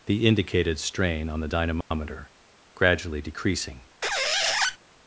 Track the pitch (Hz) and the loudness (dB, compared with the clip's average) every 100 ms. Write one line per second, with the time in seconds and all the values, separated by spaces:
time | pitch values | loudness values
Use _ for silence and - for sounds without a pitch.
0 | - 104 113 104 87 90 85 78 - - | 0 2 4 4 2 0 0 -2 -4 0
1 | 90 80 80 78 78 85 82 82 - 80 | 0 0 -2 -4 -2 0 0 -2 -4 -6
2 | 73 69 73 - - - - - 92 87 | -6 -10 -14 -20 -20 -20 -20 2 4 4
3 | 85 76 78 - 104 82 - 71 - _ | 0 -6 -6 -4 -2 -2 -4 -12 -20 _
4 | - 762 554 719 - 831 1077 - - - | -4 -2 -2 0 0 0 -2 -4 -20 -20